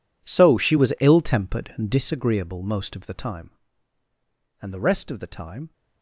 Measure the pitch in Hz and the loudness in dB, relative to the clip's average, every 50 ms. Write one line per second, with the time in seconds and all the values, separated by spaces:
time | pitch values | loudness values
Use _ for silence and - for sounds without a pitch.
0 | _ _ _ _ _ - - - 180 165 123 107 - - 156 151 135 110 - _ | _ _ _ _ _ 0 4 6 6 6 6 4 2 0 2 2 2 2 2 _
1 | 139 139 160 170 156 - - 107 95 - - - - - - - 110 101 117 131 | 4 6 6 6 4 2 -2 -2 -2 -2 -4 -6 -6 -8 -8 -6 -4 -2 0 2
2 | - - 160 131 - 120 110 101 87 85 92 87 92 101 107 101 92 - - 95 | 2 0 0 0 0 0 0 0 -2 -6 -8 -8 -6 -4 -4 -2 -4 -6 -8 -8
3 | - - 101 - - 120 95 85 82 80 _ _ _ _ _ _ _ _ _ _ | -12 -12 -12 -8 -8 -8 -8 -10 -14 -18 _ _ _ _ _ _ _ _ _ _
4 | _ _ _ _ _ _ _ _ _ _ _ _ - 98 95 92 104 165 196 - | _ _ _ _ _ _ _ _ _ _ _ _ -12 -10 -8 -2 -2 0 0 0
5 | - - 139 101 - - - - 85 80 90 120 156 160 _ _ _ _ _ _ | -4 -6 -8 -12 -10 -12 -12 -12 -12 -12 -12 -14 -14 -16 _ _ _ _ _ _